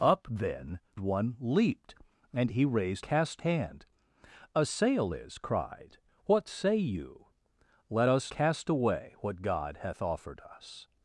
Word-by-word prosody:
Up, - - +5
then, 80 +8 -4 0.2
One 100 +5 -1
leaped, 140 - +1 0.4
and 120 -1 +2
he 130 +5 +4
raised 95 -8 -1
cast 155 +1 0
hand. 170 -3 -2 0.7
"A 155 0 +5
sail 245 - +2
is - - -10
cried. - - -5 0.3
What 210 +1 +4
say 200 +2 +2
you?" 95 - -4 0.6
"Let 115 +3 +4
us 130 +1 +3
cast 155 +2 +1
away 125 -9 +1
what 100 -3 -5
God 75 -8 -2
hath - - -8
offered - - -5
us!" - - -16
125 Hz, 135 wpm, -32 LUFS, 100-160 Hz, 0.7 s, Up